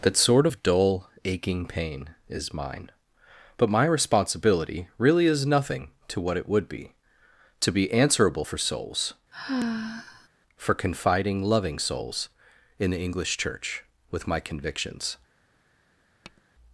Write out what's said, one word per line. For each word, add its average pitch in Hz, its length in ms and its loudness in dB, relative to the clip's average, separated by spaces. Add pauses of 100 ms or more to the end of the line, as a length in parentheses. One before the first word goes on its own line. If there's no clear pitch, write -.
That - 160 2
sort 131 300 6
of 147 180 -2
dull 95 460 2 (160)
aching 90 420 -4
pain 78 440 -8 (180)
is - 240 -8
mine; 76 400 -10 (640)
but 120 120 4
my 110 160 4
responsibility 101 1000 2 (100)
really 165 300 4
is 151 180 2
nothing 139 440 0 (180)
to - 140 -4
what 87 160 0
it 85 100 -4
would 98 220 2
be, - 260 -12 (640)
to - 140 0
be 95 180 2
answerable 107 540 4
for - 160 -6
souls, - 560 -4 (1400)
for - 160 -2
confiding 98 680 0
loving 98 340 0
souls, - 520 -6 (500)
in 98 100 0
the 90 100 -2
English 90 380 -4
Church, - 460 -8 (260)
with - 180 -6
my 80 120 0
convictions. - 760 -8 (1600)